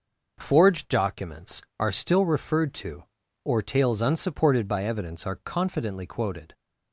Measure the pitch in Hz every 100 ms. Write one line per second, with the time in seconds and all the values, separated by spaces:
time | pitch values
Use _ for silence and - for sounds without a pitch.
0 | _ _ _ _ - 143 190 180 - 113
1 | 95 - 87 76 87 - _ _ 107 -
2 | - 180 185 151 - 156 156 - 87 76
3 | - _ _ _ - 117 - 135 131 107
4 | 117 160 180 - 156 127 101 98 104 110
5 | 85 85 101 92 - 175 185 - 113 95
6 | 90 - 107 85 - - _ _ _